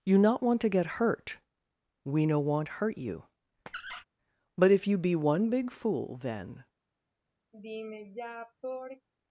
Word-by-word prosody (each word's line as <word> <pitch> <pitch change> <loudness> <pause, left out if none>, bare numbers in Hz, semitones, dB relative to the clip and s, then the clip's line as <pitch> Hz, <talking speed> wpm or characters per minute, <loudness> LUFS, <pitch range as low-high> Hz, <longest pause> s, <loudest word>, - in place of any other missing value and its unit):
"You 195 0 +5
not 215 +5 +5
want 240 -2 +2
to 225 - +2
get 180 -5 0
hurt? 230 -1 -1 0.7
We 155 +1 +1
no 155 -1 +2
want 150 +1 -2
hurt 215 +1 -2
you, - - -9 1.3
but 185 +2 +7
if 200 +1 +5
you 200 0 +3
be 180 0 0
one 160 +7 +2
big 250 +1 -1
fool, 215 - -4
then 115 -7 -9
190 Hz, 120 wpm, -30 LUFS, 150-220 Hz, 1.3 s, but